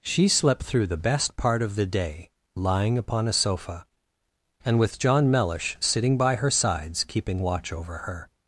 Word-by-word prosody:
She 180 +3 +2
slept 145 -9 +4
through 120 -6 0
the 85 -2 -4
best 145 - 0
part 115 -1 +1
of 105 -3 -3
the 105 -1 0
day, 90 -3 -5 0.2
lying 95 +5 0
upon 115 0 -2
a 115 - -2
sofa, 95 -2 -1 0.8
and 115 0 +2
with 110 -3 0
John 135 +1 +4
Mellish 105 - 0
sitting 125 +4 +2
by 130 -1 +2
her 140 +1 0
sides 80 - +1
keeping 100 -4 -5
watch 90 -3 -4
over 85 0 -10
her. - - -10
110 Hz, 175 wpm, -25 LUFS, 90-125 Hz, 0.8 s, slept